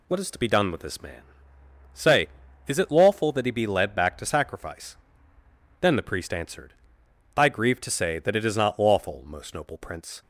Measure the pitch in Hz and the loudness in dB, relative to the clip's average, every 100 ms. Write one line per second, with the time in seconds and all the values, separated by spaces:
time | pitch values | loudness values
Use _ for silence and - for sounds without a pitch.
0 | _ 180 190 - 117 104 98 80 76 - | _ -4 -4 -4 2 2 2 -4 -10 -12
1 | 76 62 - - - - - - - - | -16 -20 -20 -20 -20 -20 -20 -20 -20 -2
2 | 165 127 80 - - - - 143 190 151 | 2 4 2 -8 -20 -16 -4 -2 2 6
3 | 190 196 151 135 123 117 110 92 98 - | 6 6 -2 0 -2 -2 0 0 0 2
4 | 90 - 110 151 135 110 78 - - - | 0 -2 -2 -2 -2 -8 -12 -14 -18 -20
5 | _ _ _ - _ _ _ _ 180 123 | _ _ _ -20 _ _ _ _ 2 2
6 | - 95 - 87 82 - 69 _ _ _ | -2 -6 -4 -8 -8 -14 -20 _ _ _
7 | _ _ _ - 147 107 117 123 - - | _ _ _ 2 2 4 0 0 -4 -2
8 | 87 82 - 107 110 104 104 - 107 98 | -2 -2 -2 0 0 2 0 4 4 4
9 | - 69 73 76 - 87 - 82 - 85 | 0 -14 -14 -16 -12 -14 -14 -16 -12 -12
10 | - - | -12 -18